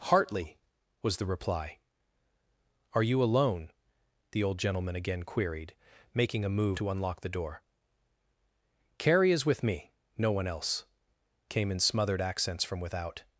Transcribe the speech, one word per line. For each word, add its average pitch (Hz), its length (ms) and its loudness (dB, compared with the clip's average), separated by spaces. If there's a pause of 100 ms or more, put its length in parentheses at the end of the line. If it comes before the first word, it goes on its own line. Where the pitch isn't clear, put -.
"Hartley," 104 520 2 (460)
was 104 140 0
the 104 80 -2
reply. 87 520 -4 (1160)
"Are 113 100 4
you 123 180 2
alone?" 113 500 2 (600)
the 107 120 0
old 98 140 0
gentleman 92 380 -2
again 90 280 -4
queried, 82 520 -4 (380)
making 117 300 0
a 101 60 -2
move 101 300 0
to 101 140 -2
unlock 95 320 -4
the 95 80 -8
door. 85 340 -6 (1400)
"Carrie 185 320 6
is 151 140 2
with 151 180 2
me; 101 280 -2 (260)
no 110 140 2
one 98 160 0
else," - 380 -4 (640)
came 104 220 0
in 92 80 -2
smothered 101 420 2
accents 92 440 -2
from 90 160 -6
without. 85 420 -8 (160)